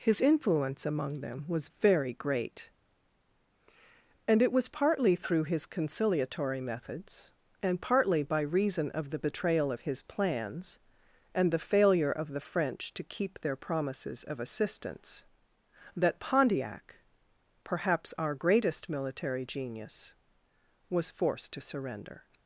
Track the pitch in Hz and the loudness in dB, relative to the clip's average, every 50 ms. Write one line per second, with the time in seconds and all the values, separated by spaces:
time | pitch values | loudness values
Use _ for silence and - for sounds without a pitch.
0 | - 226 214 - - 285 320 302 - 214 165 151 139 131 139 - - 151 151 147 | 4 2 2 4 6 4 4 4 4 2 4 4 2 0 -2 -4 -4 -2 -2 -2
1 | 151 143 147 143 135 131 120 139 143 160 170 160 - - _ _ - 208 190 156 | -2 -4 -4 -6 -6 -6 -8 -8 -4 -2 -2 -2 -2 -4 _ _ 6 6 6 6
2 | 135 127 120 _ - 143 139 123 113 - _ - - - _ _ _ _ _ _ | 4 0 -4 _ -2 0 0 0 0 -4 _ -14 -18 -18 _ _ _ _ _ _
3 | _ _ _ _ _ _ _ _ _ _ _ _ _ _ _ _ - - - _ | _ _ _ _ _ _ _ _ _ _ _ _ _ _ _ _ -20 -20 -20 _
4 | _ _ _ _ _ - 220 220 247 247 240 254 240 - - - 285 302 339 - | _ _ _ _ _ 4 6 6 6 6 4 2 0 0 -4 0 2 2 2 4
5 | 262 202 180 - - - 175 160 156 143 170 156 - - - 180 156 151 - - | 4 4 4 2 2 0 0 2 2 0 -2 -4 -4 -4 -4 -4 -4 -4 -2 0
6 | 220 214 185 147 131 - - - 143 131 135 135 127 123 113 120 - - 107 160 | 0 2 2 2 0 -2 -2 -4 -2 -2 -2 -4 -4 -6 -6 -6 -8 -10 -10 -10
7 | - - - - - - _ _ _ _ _ _ - 185 180 180 - - 247 269 | -10 -12 -14 -14 -14 -20 _ _ _ _ _ _ 0 0 0 0 0 2 2 2
8 | - 196 175 156 143 - 156 156 147 147 165 190 208 208 180 - 151 139 - 160 | 4 4 2 0 2 0 0 -2 0 2 2 2 2 2 0 -2 -4 -2 -4 -6
9 | 151 139 160 143 - 151 - - - 170 165 160 147 139 123 - - 160 135 - | -6 -4 -6 -4 -4 -4 -4 -2 0 2 2 2 2 0 -2 -4 -4 -4 -6 -6
10 | - - - - 202 185 143 117 113 101 110 165 185 - - _ _ _ _ _ | -8 -10 -4 -2 0 0 0 0 -2 -4 -6 -8 -10 -12 -16 _ _ _ _ _
11 | _ _ _ _ _ _ _ 180 185 175 165 160 - - - 202 208 196 190 175 | _ _ _ _ _ _ _ 2 2 4 2 0 0 2 4 6 6 6 6 4
12 | 151 143 - - 156 147 139 143 - - - 180 151 131 117 - - - _ - | 2 0 0 -2 -4 -6 -6 -8 -10 -4 -2 0 0 0 -2 -6 -12 -12 _ -10
13 | 147 _ - - 202 185 _ - - 147 135 - - - 170 160 151 139 131 - | -12 _ -6 -6 -6 -6 _ -6 -4 -4 -4 -4 -4 -4 -2 -2 -2 -2 -4 -6
14 | - 139 131 - - - 147 120 120 - - - 214 202 - - - 98 76 - | -8 -8 -10 -10 -8 -10 -8 -6 -6 -8 -2 -4 -4 -4 -4 -8 -8 -10 -10 -10
15 | - - - - _ _ _ _ _ _ _ _ _ _ _ - - - _ 180 | -12 -12 -12 -12 _ _ _ _ _ _ _ _ _ _ _ -20 -20 -12 _ 0
16 | 170 175 - _ - - - 269 269 240 202 135 123 107 98 - _ - - _ | 0 0 0 _ -6 2 4 4 4 4 2 0 -2 -4 -10 -12 _ -20 -20 _
17 | _ _ _ _ _ _ _ _ _ _ _ _ _ - 180 165 - 202 175 160 | _ _ _ _ _ _ _ _ _ _ _ _ _ -4 -4 -2 0 0 0 0
18 | - - - - 160 151 147 135 - 170 202 240 220 180 151 - - - 156 139 | -2 -10 -6 -4 -4 -4 -4 0 2 4 4 4 4 0 -4 -4 -8 -6 -4 -4
19 | 135 131 127 - - 143 127 131 131 127 - 143 131 123 113 110 107 - - - | -4 -6 -6 -6 -4 -4 -4 -4 -6 -6 -6 -6 -6 -6 -6 -10 -10 -12 -14 -16
20 | - - _ _ _ _ _ _ _ _ _ _ _ _ _ _ _ _ 175 175 | -16 -18 _ _ _ _ _ _ _ _ _ _ _ _ _ _ _ _ -2 -2
21 | 165 - - - 185 151 - - - - - 139 - - - 143 135 131 113 104 | -2 -2 -2 0 0 0 0 -2 -8 -12 -10 -10 -10 -8 -8 -8 -6 -6 -8 -8
22 | 104 - - - _ _ _ _ _ | -10 -14 -16 -18 _ _ _ _ _